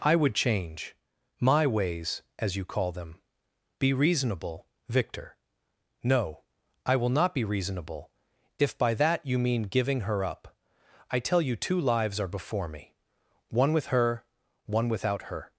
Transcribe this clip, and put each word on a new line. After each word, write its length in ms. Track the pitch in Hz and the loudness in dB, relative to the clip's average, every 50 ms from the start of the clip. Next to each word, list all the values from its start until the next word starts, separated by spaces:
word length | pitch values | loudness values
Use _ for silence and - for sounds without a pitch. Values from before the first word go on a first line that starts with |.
| - | 4
I 120 | 147 165 | 4 4
would 180 | 170 151 139 110 | 6 4 2 2
change" 600 | - - 127 110 98 90 80 80 - - - - _ _ _ _ _ _ _ _ _ | 2 0 2 2 0 -2 -4 -8 -12 -12 -14 -16 _ _ _ _ _ _ _ _ _
my 280 | 123 123 143 156 156 | 4 4 4 4 4
ways," 560 | 139 110 107 98 90 85 85 82 - - - _ _ _ - | 2 2 2 0 0 -2 -4 -6 -6 -8 -8 _ _ _ -4
as 160 | 113 101 87 | -2 -2 -2
you 100 | 98 90 | -4 -6
call 260 | - - 107 95 90 | -4 -2 -2 -2 -2
them/" 300 | 85 90 85 80 80 - _ _ _ _ _ _ _ _ _ _ _ _ | -4 -6 -10 -10 -14 -18 _ _ _ _ _ _ _ _ _ _ _ _
Be 140 | - 135 135 | 0 0 2
reasonable, 720 | 127 143 170 175 139 127 117 101 82 - 87 82 87 - _ _ _ _ - | 2 2 2 2 0 0 -2 -2 -2 -4 -8 -8 -10 -14 _ _ _ _ 0
Victor.'" 480 | 113 131 - - - - - - - _ _ _ _ _ _ _ _ _ _ _ _ _ - | 0 0 0 0 -8 -12 -12 -14 -20 _ _ _ _ _ _ _ _ _ _ _ _ _ 0
No, 380 | 120 135 127 101 82 76 - _ _ _ _ _ _ _ _ _ | 2 2 2 0 -2 -8 -12 _ _ _ _ _ _ _ _ _
I 80 | - 131 | 0 2
will 160 | 127 120 123 | 2 2 2
not 240 | 127 143 170 185 - | 2 2 2 2 0
be 100 | 139 113 | -2 0
reasonable, 680 | 101 104 101 87 95 95 90 80 82 80 73 - _ _ _ _ _ _ _ _ _ _ - | 0 0 -2 -2 -2 -6 -6 -6 -8 -10 -10 -10 _ _ _ _ _ _ _ _ _ _ 0
if 200 | 147 131 - _ | 0 0 2 _
by 160 | 131 117 113 | 0 0 2
that 320 | 107 147 160 170 - - | 2 2 2 2 -2 -2
you 120 | 135 123 123 | -2 0 0
mean 260 | 123 123 123 117 107 | 2 2 0 0 -2
giving 360 | 98 - 127 123 131 139 127 | 0 0 0 2 2 -2 -2
her 220 | 95 104 107 98 95 | -2 -2 -2 -2 -2
up. 320 | 90 78 _ - - _ _ _ _ _ _ _ _ _ - - _ | -4 -4 _ -14 -20 _ _ _ _ _ _ _ _ _ -20 -10 _
I 100 | - 127 | -4 -4
tell 220 | - - 180 175 | 0 2 2 2
you 120 | 160 131 120 | 2 0 -2
two 240 | - - - 185 180 | -4 -2 -2 -2 0
lives 400 | 147 131 117 117 110 107 101 107 | 2 2 2 2 0 -2 -2 -4
are 100 | 98 90 | -4 -4
before 420 | 90 95 - - 113 101 90 80 | -4 -8 -6 -4 -4 -4 -4 -4
me; 240 | 78 76 - _ _ _ _ _ _ _ _ _ _ _ _ _ | -8 -12 -14 _ _ _ _ _ _ _ _ _ _ _ _ _
one 240 | 110 113 131 147 156 | 2 2 2 4 2
with 140 | 156 - - | 0 0 2
her, 360 | 131 123 120 120 117 117 _ _ _ _ _ _ _ _ _ | 2 2 2 2 0 -4 _ _ _ _ _ _ _ _ _
one 240 | - 104 110 117 120 | -2 0 0 0 0
without 360 | 113 101 - 104 101 98 - | -2 0 0 -2 -2 -2 -6
her. 240 | - 90 80 - - _ | -8 -8 -8 -8 -10 _